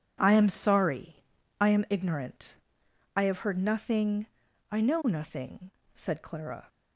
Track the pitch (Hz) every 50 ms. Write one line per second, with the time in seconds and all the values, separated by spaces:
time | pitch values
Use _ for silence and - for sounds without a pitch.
0 | _ _ _ - 190 196 208 214 208 202 - - - 208 202 196 190 165 139 117
1 | - - - _ _ _ _ _ _ _ _ _ 208 208 208 208 208 - 202 180
2 | 185 180 160 143 131 131 - _ - - - _ _ _ _ _ _ _ _ _
3 | _ _ _ 196 202 196 185 - - 214 180 185 190 208 220 220 - - 226 220
4 | 214 208 208 208 214 _ _ _ _ _ _ _ _ _ 202 214 220 240 311 330
5 | 311 254 170 156 156 - - 131 131 - - - 185 190 _ _ _ _ _ -
6 | - - 156 - - - - 156 156 135 123 - - - _ _ _ _ _